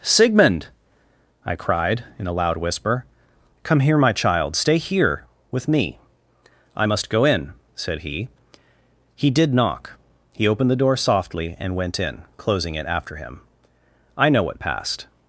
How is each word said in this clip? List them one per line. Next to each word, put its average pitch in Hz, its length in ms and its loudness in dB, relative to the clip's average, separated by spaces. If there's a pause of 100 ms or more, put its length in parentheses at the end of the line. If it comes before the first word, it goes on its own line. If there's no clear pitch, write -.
"Sigmund!" 208 640 4 (760)
I 87 100 -4
cried, 92 480 -2 (140)
in 98 100 -8
a 87 60 -4
loud 85 240 0
whisper. 104 480 -4 (580)
"Come 151 180 2
here, 151 160 2
my 131 160 4
child! 85 420 0
Stay 156 220 2
here, 160 480 -2 (260)
with 127 160 -4
me." 131 320 0 (760)
"I 107 100 0
must 104 260 0
go 113 160 2
in," 78 280 0 (220)
said 80 240 -6
he. 85 300 -8 (840)
He 143 140 0
did 143 240 2
knock. 113 440 -2 (340)
He 104 160 0
opened 117 220 2
the 127 80 2
door 131 180 2
softly, 90 640 -2
and 92 160 -4
went 90 240 -4
in, 78 220 -4 (160)
closing 85 380 -2
it 76 100 -6
after 82 320 -4
him. 65 240 -14 (760)
I 143 120 4
know 117 140 4
what - 160 -6
passed. - 480 -8 (200)